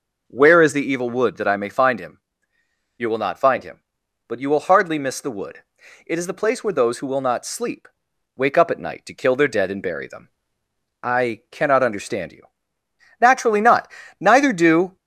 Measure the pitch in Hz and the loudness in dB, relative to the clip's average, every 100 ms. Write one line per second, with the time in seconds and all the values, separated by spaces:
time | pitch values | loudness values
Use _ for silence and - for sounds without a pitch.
0 | _ _ _ 113 147 170 156 143 131 135 | _ _ _ 4 6 6 4 0 -4 -4
1 | 123 120 117 85 101 101 101 - 131 113 | -4 -2 -2 -2 -2 -2 -4 0 0 -2
2 | 82 _ _ _ _ _ _ _ _ _ | -12 _ _ _ _ _ _ _ _ _
3 | 117 110 98 85 135 117 85 - _ _ | -4 -2 -4 0 0 0 -8 -20 _ _
4 | _ _ _ 120 139 147 - 190 180 156 | _ _ _ -10 -2 -2 2 2 2 -4
5 | 135 - 147 101 - - _ _ - - | -6 -8 -10 -10 -12 -14 _ _ -20 -20
6 | - 165 175 180 214 254 220 156 117 120 | -8 -6 -6 -4 -4 -2 -4 0 0 -2
7 | 139 135 131 120 - - 233 - _ _ | -6 -4 -2 -4 -6 -8 -8 -10 _ _
8 | _ _ _ - 139 170 165 - 82 - | _ _ _ -4 0 2 2 -2 -8 -12
9 | - 87 131 127 147 110 95 98 92 76 | -18 -4 -2 0 0 0 -4 -4 -8 -10
10 | 64 - 60 _ _ _ _ _ _ _ | -12 -18 _ _ _ _ _ _ _ _
11 | 120 123 123 107 _ - 151 131 123 101 | -4 -2 -2 -6 _ -4 2 2 2 -4
12 | - 110 82 - _ _ _ _ _ _ | -8 -8 -8 -16 _ _ _ _ _ _
13 | _ _ 240 254 240 208 226 202 - - | _ _ 2 2 0 2 4 2 0 -20
14 | - _ 185 247 285 180 165 160 185 _ | -20 _ 4 4 4 2 4 4 0 _